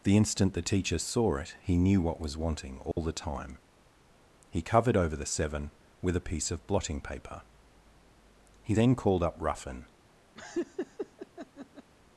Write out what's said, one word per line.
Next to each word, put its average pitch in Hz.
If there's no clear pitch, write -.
The 98
instant 104
the 87
Teacher 92
saw 104
it -
he 90
knew 95
what 82
was 76
wanting 78
all 80
the 80
time. 65
He -
covered 113
over 82
the 71
Seven 76
with 90
a 90
piece -
of 85
blotting 87
paper. -
He 107
then 117
called 92
up 82
Ruffin. 71